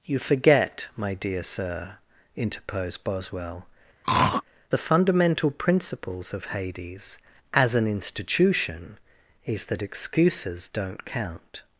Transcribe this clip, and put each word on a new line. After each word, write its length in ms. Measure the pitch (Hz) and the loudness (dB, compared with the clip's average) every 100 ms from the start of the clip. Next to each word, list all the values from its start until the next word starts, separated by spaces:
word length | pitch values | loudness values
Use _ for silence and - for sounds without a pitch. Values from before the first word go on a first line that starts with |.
"You 140 | - 139 | -4 -4
forget, 680 | - 135 156 139 98 - - | 2 6 8 8 4 -4 -12
my 180 | - 101 | -6 -4
dear 300 | 95 101 92 | -2 -2 -4
sir," 540 | 85 - 92 85 90 - _ _ _ | -4 -4 -4 -4 -8 -16 _ _ _
interposed 680 | - 113 - - 101 90 - | -4 -4 -4 -6 -4 -4 -4
Boswell, 640 | - 95 92 92 85 87 - _ _ _ - - - - - _ _ | -4 -4 -6 -8 -8 -10 -14 _ _ _ 0 2 2 2 -6 _ _
"the 60 | 135 | -4
fundamental 760 | - 160 185 180 175 160 151 | 2 4 4 4 4 2 0
principles 840 | - - 180 - - - 92 90 | 0 2 2 0 -8 -8 -8 -6
of 120 | 98 - | -8 -6
Hades 720 | 104 92 90 87 95 - - _ _ _ | -4 -4 -6 -12 -12 -12 -14 _ _ _
as 220 | 139 123 | 4 4
an 120 | 117 110 | 4 2
institution 1080 | 104 - - 98 - 190 180 - 82 90 107 _ _ _ _ | 0 -4 -6 -4 4 4 4 -2 -8 -14 -18 _ _ _ _
is 200 | - 107 | -4 -4
that 180 | - 98 | -2 -4
excuses 840 | 101 - - - 170 - 95 87 - | -4 -6 -2 4 4 2 -6 -8 -6
don't 380 | 110 95 - | -4 -4 -8
count. 580 | - 123 98 85 _ - _ | -8 -6 -4 -8 _ -20 _